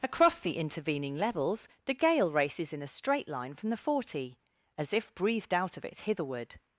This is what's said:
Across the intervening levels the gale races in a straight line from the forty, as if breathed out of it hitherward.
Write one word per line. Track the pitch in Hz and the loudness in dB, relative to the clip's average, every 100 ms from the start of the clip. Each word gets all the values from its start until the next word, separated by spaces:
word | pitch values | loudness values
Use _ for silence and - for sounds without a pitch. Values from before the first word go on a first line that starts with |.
Across | 254 - 330 - | -4 6 6 6
the | 175 156 | -4 -2
intervening | 156 160 147 147 143 | -4 -2 -2 -2 -2
levels | 143 214 202 143 220 - _ | -2 -2 0 0 -2 -6 _
the | - | -6
gale | 262 320 330 175 | 2 4 4 4
races | 151 143 - 160 | 4 2 0 -4
in | 147 | -4
a | 143 | -6
straight | - - 285 - | -4 0 0 0
line | 135 127 | -6 -6
from | 143 220 | -6 -4
the | 226 | -2
forty, | - 285 - 151 127 127 _ _ _ - | 0 0 0 -6 -6 -10 _ _ _ -6
as | 147 | -2
if | 220 - | -2 -2
breathed | - 196 226 - | -2 0 0 0
out | 180 185 - | 0 0 -4
of | |
it | - - | -10 -6
hitherward. | - 214 139 123 120 - _ | -4 -2 -2 -4 -8 -14 _